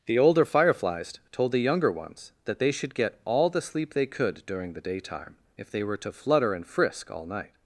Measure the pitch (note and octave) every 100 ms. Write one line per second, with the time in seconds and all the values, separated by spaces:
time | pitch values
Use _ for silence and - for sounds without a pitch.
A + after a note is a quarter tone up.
0 | - A#2 D3 E3 C#3+ D3 E3+ - F#2 E2+
1 | E2+ - _ - B2 B2+ B2 F3 C#3+ E2
2 | D#2+ - - _ - G#2+ C3+ C#3 C#3+ -
3 | G#2+ - - B2 F3 F3 - D#3 D#3 C#3+
4 | C3+ - A2+ D#2 - F#2+ F2+ E2 F2+ F#2+
5 | - D#2 D2 - _ - G#2 G#2+ G#2 G#2
6 | G#2+ - C3 D3+ A#2 F2+ E2+ - E3 -
7 | - E2 E2 G2+ - _